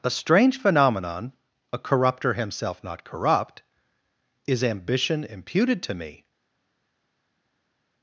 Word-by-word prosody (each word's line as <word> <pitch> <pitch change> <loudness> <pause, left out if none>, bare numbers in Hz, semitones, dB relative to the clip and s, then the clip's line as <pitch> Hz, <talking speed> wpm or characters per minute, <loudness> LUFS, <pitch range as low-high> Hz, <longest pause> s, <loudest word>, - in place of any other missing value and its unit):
A 125 - 0
strange 225 - +4
phenomenon, 125 - +2 0.4
a 125 - -4
corrupter 130 -1 +1
himself 110 -5 -6
not - - -11
corrupt! - - -1 0.9
Is 130 -3 0
ambition 125 - -1
imputed 180 - -2
to - - -4
me 80 -5 -13
125 Hz, 95 wpm, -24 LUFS, 105-155 Hz, 0.9 s, strange